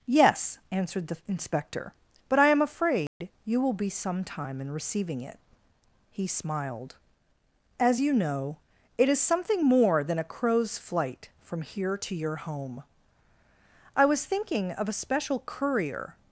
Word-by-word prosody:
"Yes," 285 +5 +6
answered 190 -2 -3
the 170 - -6
inspector. 160 -6 -4 0.3
"But 265 +1 +4
I 285 - +10
am 295 0 +6
afraid 265 - -1 0.2
you 235 +3 +1
will 265 -1 +2
be 205 0 -2
some 185 -1 -3
time 140 -6 -8
in 135 +1 -7
receiving 155 - -3
it." - - -13 0.7
He 195 - -5
smiled. 140 -8 -5 0.8
"As 245 0 +4
you 285 +1 +2
know, 145 - -1 0.4
it 255 +3 +6
is 280 -1 +4
something 345 +2 +2
more 235 - +6
than 165 +2 -2
a - - -1
crow's 230 +5 0
flight 160 -8 -4
from 170 -2 -7
here 195 +3 -3
to 200 -1 -5
your 155 -2 -3
home." 140 -5 -8 1.1
"I 275 - +8
was 295 0 +3
thinking 345 - -2
of 210 +4 -4
a 215 - -2
special 270 +4 -1
courier 240 - -3
195 Hz, 150 wpm, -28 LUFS, 155-265 Hz, 1.1 s, I